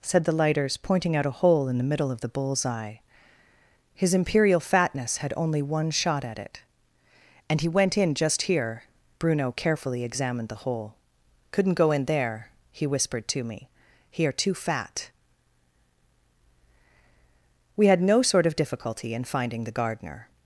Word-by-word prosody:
said 180 -4 +2
the 170 - +2
Lighters, 150 -4 +1
pointing 180 -4 0
out 145 -1 +1
a 140 -4 -3
hole 165 -7 +4
in 125 -1 -1
the 125 - -1
middle 145 0 -1
of 120 -3 -8
the 120 - -5
bull's 135 +1 -2
eye. 110 -3 -6 0.9
"His 190 -1 +1
Imperial 190 0 +5
Fatness 150 -8 +1
had 145 -2 -5
only 160 -2 0
one 155 +2 -2
shot 150 -3 0
at 110 -3 -10
it; 100 - -14 0.8
and 155 -1 0
he 165 - 0
went 190 +3 +2
in 180 -8 +2
just 155 +1 +2
here!" 115 - -1 0.4
Bruno 150 -6 +1
carefully 135 -3 -2
examined 120 -2 -4
the 110 - -12
hole. 110 -4 -6 0.6
"Couldn't 190 -3 +1
go 165 -2 +4
in 145 -3 0
there," 120 -7 -2 0.2
he 150 - -4
whispered 130 -5 -1
to 135 - -1
me. 110 -3 -11 0.4
"He 165 - -1
are 145 - +1
too 190 +7 0
fat!" - - -5 2.6
We 210 -1 +6
had 185 -2 +6
no 210 +6 +6
sort 190 -9 +5
of 165 -2 +1
difficulty 120 -6 -4
in 120 +2 -5
finding 120 -3 -4
the 115 - -8
Gardener. 110 - -6
145 Hz, 165 wpm, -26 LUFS, 120-170 Hz, 2.6 s, We